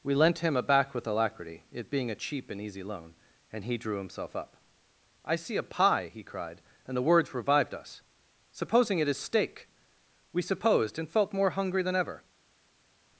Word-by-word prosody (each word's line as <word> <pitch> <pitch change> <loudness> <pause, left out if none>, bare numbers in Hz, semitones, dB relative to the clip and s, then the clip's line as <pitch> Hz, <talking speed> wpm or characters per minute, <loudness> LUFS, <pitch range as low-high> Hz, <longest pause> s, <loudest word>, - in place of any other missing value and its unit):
We 140 0 +1
lent 165 +4 +5
him 165 -5 +1
a 125 - +2
back 140 -1 +4
with 120 - -4
alacrity, 105 -7 -2
it 120 +2 -9
being 135 -4 -1
a 110 - -3
cheap 140 +2 -6
and 100 - -7
easy 100 -2 -8
loan, 90 -4 -10 0.4
and 110 -2 -8
he 120 0 -1
drew 110 -3 -4
himself 95 -2 -9
up. - - -8 0.7
"I - - +1
see - - -4
a - - -1
pie!" - - +3
he - - -13
cried, - - -9 0.2
and 130 0 -4
the 125 - 0
words 170 -4 +5
revived 140 +3 +3
us. - - -13 0.5
"Supposing 225 -3 +3
it 155 -2 +2
is 145 - 0
steak!" - - -1 0.6
We 175 - +1
supposed, 195 - +2
and 160 0 -4
felt 210 +5 +2
more 195 -1 +3
hungry 190 -1 0
than 185 0 -1
ever. 185 -1 -1
140 Hz, 190 wpm, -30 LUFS, 110-175 Hz, 0.7 s, lent